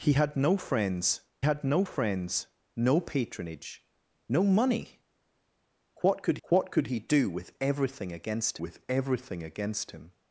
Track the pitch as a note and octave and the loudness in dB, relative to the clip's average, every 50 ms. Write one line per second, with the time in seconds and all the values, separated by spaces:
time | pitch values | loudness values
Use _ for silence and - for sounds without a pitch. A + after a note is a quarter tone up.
0 | - D3 C3+ C#3 D3+ D3 - C#3 C3+ D3+ G3 F#3+ - - C#3 A#2 G#2 F#2+ F#2 F2+ | 4 4 4 4 2 2 2 0 2 2 2 2 0 0 0 2 2 0 0 0
1 | F2 - - - _ _ _ _ - D3+ D3 D3 - C3+ C#3+ F3 G3+ - - - | -2 -2 -2 -4 _ _ _ _ 0 0 0 0 0 0 2 0 0 0 -2 -2
2 | B2 G#2+ G2 F#2 F2+ F2+ - - - _ _ _ _ _ _ A#2 A#2 B2 C#3 E3+ | 0 0 0 -2 -2 -4 -4 -6 -6 _ _ _ _ _ _ 0 2 4 4 4
3 | E3+ - - C#3 A#2+ - - - F2 E2+ E2 - - - - - _ _ _ _ | 2 0 -2 -2 -2 -2 -6 -8 -8 -8 -8 -10 -12 -16 -16 -18 _ _ _ _
4 | _ _ _ _ _ - A#2+ D#3+ G3+ G3+ F#3+ G3+ B3 C4 A3 - - - - _ | _ _ _ _ _ -2 0 2 4 4 4 4 4 2 0 -2 -4 -10 -20 _
5 | _ _ _ _ _ _ _ _ _ _ _ _ _ _ _ _ _ _ _ - | _ _ _ _ _ _ _ _ _ _ _ _ _ _ _ _ _ _ _ 0
6 | - F#3 F#3+ - - - D3+ - _ - E3+ F3+ - - - D#3+ C#3 A2+ B2+ A2+ | 2 2 2 2 0 -2 -2 -2 _ 2 2 2 2 2 0 0 0 0 -4 -4
7 | - - D3+ D3 C3 G2+ E2+ F2 F2+ - _ _ C3+ C#3 C#3 C#3+ C#3 B2 - - | 0 2 4 4 4 2 0 -4 -8 -8 _ _ -2 -2 0 0 -2 -2 -2 -6
8 | G2+ F2+ E2+ E2 - A2+ G#2+ A2+ A2+ - - - E2 E2 - - _ - B2+ C3+ | -8 -8 -8 -8 -4 -4 -4 -2 -2 -4 -4 -6 -8 -8 -8 -14 _ -2 -2 -2
9 | C3 C3+ B2+ A#2+ - - F#2+ F2 E2 E2 - - G#2 G#2 G#2+ - - - - D#2+ | 0 0 -2 -2 -2 -8 -8 -6 -6 -8 -6 -4 -4 -4 -4 -6 -8 -10 -12 -16
10 | D#2+ F2 _ _ _ _ | -16 -18 _ _ _ _